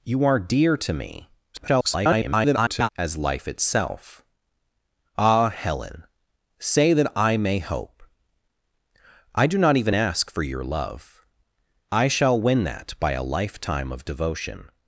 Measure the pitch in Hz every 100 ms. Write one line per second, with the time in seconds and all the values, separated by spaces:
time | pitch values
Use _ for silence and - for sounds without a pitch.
0 | - 131 139 131 90 127 165 156 - 80
1 | - - - _ _ - - 131 - 90
2 | 104 110 107 107 123 127 117 - 117 -
3 | 85 80 71 67 - - - 113 92 -
4 | - - _ _ _ _ _ _ _ _
5 | _ - 107 113 113 - - 71 50 -
6 | - _ _ _ _ _ - - 156 156
7 | 139 101 110 110 104 98 - 69 50 _
8 | - _ _ _ _ _ _ _ _ _
9 | - - _ - 143 190 165 139 110 101
10 | 110 82 - - 71 65 65 76 55 -
11 | - - _ _ _ _ _ _ _ 107
12 | 135 - 135 120 117 131 82 58 - -
13 | 76 65 65 73 104 - - 71 67 62
14 | - 69 80 78 - 98 - _